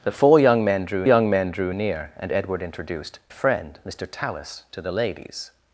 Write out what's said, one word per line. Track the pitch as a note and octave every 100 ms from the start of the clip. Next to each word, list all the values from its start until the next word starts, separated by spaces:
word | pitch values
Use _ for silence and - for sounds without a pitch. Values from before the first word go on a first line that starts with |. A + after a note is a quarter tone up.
The | -
four | - C#3+ D#3
young | C3+ A#2
men | G#2 G2
drew | F2+ G2
young | F#2+ A#2 G#2+
men | G2 F#2
drew | E2+ F#2
near, | F#2+ G#2 D#2+ D2+ -
and | F2+
Edward | F#2+ F#2 F#2
introduced | F2 - D#2 E2 D2+ - _
"Friend, | - C3+ G2+ D#2+ -
Mister | G2 - F#2
Tallis," | - C3+ D#2+ D2 - _
to | -
the | F2+
ladies. | F#2 A#2 D2+ - - - _ _